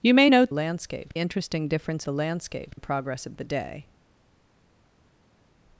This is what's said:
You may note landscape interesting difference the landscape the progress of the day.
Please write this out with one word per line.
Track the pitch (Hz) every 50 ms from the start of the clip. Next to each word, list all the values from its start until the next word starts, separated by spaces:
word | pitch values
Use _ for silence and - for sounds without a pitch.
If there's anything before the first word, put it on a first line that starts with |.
| -
You | 233 247
may | 262 277 285
note | 262 247 254 247
landscape | 139 151 156 160 170 170 - - - - - - - 165
interesting | 170 175 - 202 180 - - 160 156 143
difference | 160 156 - - 160 156 -
the | 147
landscape | 139 143 151 160 170 175 - - - - - - -
the | -
progress | - - 139 139 131 135 127 127 -
of | 127 - -
the | -
day. | - 147 135 85 64 - 147 143 _ _ _ _ _ _ _ _ _ _ _ _ _ _ _ _ _ _ _ _ _ _ _ _ _ _ _ _ _ _ _ _ _ _ _ _ _ _